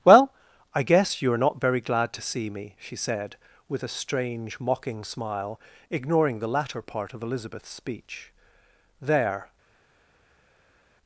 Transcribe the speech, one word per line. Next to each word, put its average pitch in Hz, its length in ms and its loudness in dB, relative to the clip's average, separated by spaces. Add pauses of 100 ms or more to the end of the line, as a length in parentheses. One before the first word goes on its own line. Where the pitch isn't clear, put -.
Well, 247 280 10 (420)
I 147 80 0
guess 170 400 2
you're 123 160 2
not 127 240 0
very 127 200 2
glad 117 320 -2
to - 100 -14
see 113 260 -8
me," 101 300 -12
she - 160 -16
said, 104 400 -6 (340)
with 139 140 -6
a - 160 -10
strange, 120 600 -6
mocking 120 440 -4
smile, 107 560 -8 (320)
ignoring 147 480 0
the 113 80 -4
latter 127 340 -4
part 104 320 -10
of 107 80 -14
Elizabeth's 113 520 -10
speech. - 580 -14 (680)
"There 123 520 0 (1500)